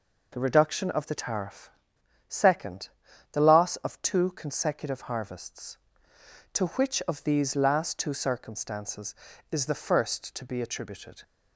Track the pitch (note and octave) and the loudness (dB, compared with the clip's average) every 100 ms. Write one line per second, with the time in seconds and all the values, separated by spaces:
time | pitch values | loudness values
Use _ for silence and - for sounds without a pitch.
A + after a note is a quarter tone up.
0 | _ _ _ B2 C3 D3 D#3 - F#3 - | _ _ _ -4 4 6 4 0 -2 -4
1 | - D3+ - A2 G2+ - - _ _ _ | -4 -8 -4 -6 -6 -12 -20 _ _ _
2 | _ _ _ - G3 F3+ F#2+ F#2+ - _ | _ _ _ 4 4 4 -6 -12 -16 _
3 | _ - _ D3 D3+ D#3+ F3+ - - - | _ -20 _ 4 8 8 6 -2 -6 -6
4 | - F#3 F3+ - D3+ - D#3 - C#3 C3 | -2 0 0 -2 -6 -2 -2 -2 -6 -6
5 | - A#2 G#2 F#2 - - - - _ _ | -4 -6 -4 -10 -14 -14 -16 -16 _ _
6 | _ _ - - _ - F3+ - C4+ - | _ _ -20 -20 _ -2 -2 0 0 0
7 | - D3+ - D3 C#3 C#3+ C3+ D3+ E3 - | -4 -4 0 0 2 2 2 2 -2 -4
8 | D#3+ C#3 C#3 B2 - A2 - G#2 G2+ - | -4 -2 -2 -2 -6 -10 -6 -6 -8 -10
9 | G#2 - - - _ D3+ C3 C#3+ - E3+ | -12 -14 -20 -20 _ -6 -4 -6 0 0
10 | A#2 - - - B2+ B2 A#2 - G2+ G2 | 2 -6 -8 -14 -8 -6 -4 -6 -8 -12
11 | - - - _ _ | -16 -20 -20 _ _